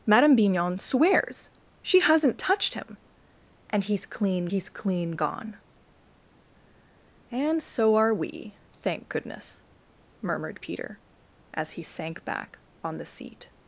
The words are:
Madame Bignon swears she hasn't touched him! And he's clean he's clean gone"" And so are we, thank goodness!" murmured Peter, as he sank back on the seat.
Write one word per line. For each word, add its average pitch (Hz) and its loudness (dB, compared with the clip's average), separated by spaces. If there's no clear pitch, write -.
Madame 254 8
Bignon 185 2
swears - 2
she - 4
hasn't 311 4
touched - 0
him! - -10
And 202 0
he's 202 -2
clean 185 -2
he's 185 -4
clean 175 -4
gone"" 160 -6
And 302 0
so 220 2
are 220 4
we, 170 -6
thank - -6
goodness!" - -6
murmured 156 -6
Peter, - -10
as - -6
he 165 -10
sank 165 -8
back - -8
on 160 -6
the 156 -10
seat. - -12